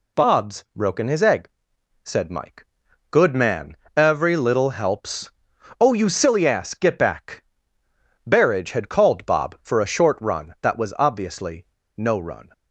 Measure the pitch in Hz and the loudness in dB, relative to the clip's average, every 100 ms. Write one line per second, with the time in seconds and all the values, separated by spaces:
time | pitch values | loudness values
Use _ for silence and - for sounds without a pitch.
0 | _ - 233 151 104 - _ - 101 92 | _ 0 2 2 -2 -16 _ -4 -4 -2
1 | 113 156 214 117 - _ _ _ _ _ | -4 0 2 0 -4 _ _ _ _ _
2 | - 107 82 85 - - _ _ _ _ | -6 -4 -4 -8 -10 -20 _ _ _ _
3 | _ 143 175 131 117 85 76 80 _ - | _ 2 2 2 0 -2 -8 -20 _ 2
4 | 156 151 170 170 120 127 131 127 98 104 | 2 2 0 0 0 0 0 -2 -4 -4
5 | - - - _ _ _ - - 247 226 | -8 -14 -14 _ _ _ -20 2 2 4
6 | 214 - 285 220 156 107 87 - 180 - | 0 2 2 2 2 0 -6 -2 -2 2
7 | 117 80 - - _ _ _ _ _ _ | 0 0 -14 -20 _ _ _ _ _ _
8 | _ _ 117 220 165 98 90 123 98 - | _ _ 0 2 4 0 -4 -6 -2 2
9 | 202 104 - 82 65 - - 117 101 - | 2 2 -2 -2 -2 -10 -2 -2 0 2
10 | 165 - 110 82 78 - 120 101 107 - | 2 2 -4 -4 -8 -4 -4 -2 -6 0
11 | 143 104 90 - 90 82 _ _ _ - | 0 0 -10 -8 -12 -12 _ _ _ -6
12 | 113 107 85 58 - _ _ | -4 -2 -6 -14 -20 _ _